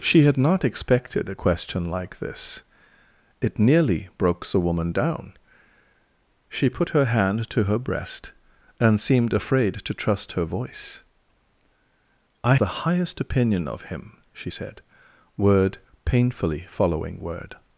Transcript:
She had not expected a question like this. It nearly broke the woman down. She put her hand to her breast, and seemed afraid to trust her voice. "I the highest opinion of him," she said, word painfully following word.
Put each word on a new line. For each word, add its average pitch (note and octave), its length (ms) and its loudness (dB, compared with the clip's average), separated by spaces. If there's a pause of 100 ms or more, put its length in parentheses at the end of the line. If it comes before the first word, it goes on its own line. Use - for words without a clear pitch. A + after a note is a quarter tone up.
She D#3+ 200 6
had C#3+ 120 4
not D3+ 300 2
expected - 640 -2
a G2 60 -8
question F2 500 -2
like F2+ 320 -8
this. - 460 -8 (760)
It - 200 -2
nearly A2+ 580 4
broke F2 300 0
the - 120 0
woman E2+ 320 0
down. B2 460 -4 (1120)
She - 200 0
put - 200 -4
her C#3+ 160 2
hand A2 460 0
to A2 140 2
her G#2 140 0
breast, - 540 -8 (460)
and A2 200 4
seemed A#2+ 320 2
afraid G#2 440 0 (100)
to - 80 -6
trust - 400 -4
her F2 100 -2
voice. - 600 -8 (1400)
"I B2 140 4
the - 280 0
highest F3+ 340 0
opinion A2 480 0
of A#1 160 -10
him," - 380 -14 (100)
she - 180 -12
said, - 340 -10 (540)
word G2 440 4 (260)
painfully G2+ 640 0
following E2 520 -2
word. E2+ 360 -10 (220)